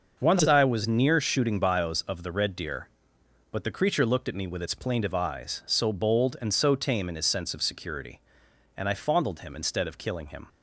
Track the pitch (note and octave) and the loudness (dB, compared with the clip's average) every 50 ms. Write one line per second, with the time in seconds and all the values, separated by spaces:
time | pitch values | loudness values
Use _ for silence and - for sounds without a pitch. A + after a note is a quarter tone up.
0 | _ _ _ _ B2+ D#3 F#3+ F#3 E3 - D3 C#3+ C3+ C3 A#2+ A2 G2+ A2 A2+ A#2 | _ _ _ _ 2 4 4 4 6 6 6 6 6 6 4 2 2 2 4 4
1 | C3 D3 E3 D#3+ - - - C3+ A#2+ A2+ G#2+ F#2+ F#2 F#2 F#2 F2+ F2 E2 E2 - | 4 4 4 2 2 0 0 2 2 2 2 2 2 2 4 2 2 0 -2 -4
2 | - - F#2+ F2 F2 F2+ E2 G2+ G#2 G#2 F#2 F2 E2 D2+ C#2+ A#1+ - _ _ _ | -4 -4 -8 -6 -6 -4 0 0 0 0 0 -4 -6 -6 -6 -8 -10 _ _ _
3 | _ _ _ _ _ _ _ _ _ _ - G#2+ - A2 - - F#3 G3+ - - | _ _ _ _ _ _ _ _ _ _ -6 -4 -4 -4 -2 0 0 0 2 2
4 | B2+ A2+ B2 B2+ - - - G2 F#2+ F2 E2+ F2 E2+ - - - - B2+ B2 A#2+ | 2 2 2 0 0 -4 -4 -4 -4 -4 -4 -6 -4 -6 -6 -6 -4 -2 0 0
5 | G#2 F#2 F2+ F2+ F2+ D#2+ C#2 C2 B1 - - - - - - - A#2+ A2 G#2+ F2 | 0 0 0 0 -2 -2 -4 -6 -8 -10 -10 -10 -4 -4 -2 0 0 0 0 0
6 | A2 G#2+ A2+ A#2 B2+ C3 B2+ - A#2+ A2 - - - C#3+ C#3+ C#3 - C#3+ B2 G#2 | 2 4 4 4 4 2 0 -4 -4 -2 0 2 2 2 2 2 0 -2 0 0
7 | F2+ F2+ E2+ D#2+ - - - F#2+ F2 - - D#2 - - E2 - - F2 D#2 C#2+ | -2 -4 -4 -2 -2 -2 -2 -2 -4 -6 -6 -4 -4 -6 -6 -6 -8 -8 -8 -8
8 | B1+ A#1+ C2 - _ _ _ _ _ _ _ _ _ _ _ - F#2+ G2+ G2+ - | -8 -12 -16 -18 _ _ _ _ _ _ _ _ _ _ _ -4 -2 -2 -2 -2
9 | - - D3+ F3 D3 G#2+ E2+ - - D#2 C#2 D2 D#2 - - G2+ F2+ E2 D#2 - | 0 2 2 2 2 0 -4 -6 -10 -12 -10 -6 -8 -4 -2 -2 -2 -2 -4 -6
10 | - A2 F#2 E2 D#2 C#2+ D#2 C#2+ C#2 - _ _ | -6 -6 -6 -6 -8 -10 -12 -14 -16 -18 _ _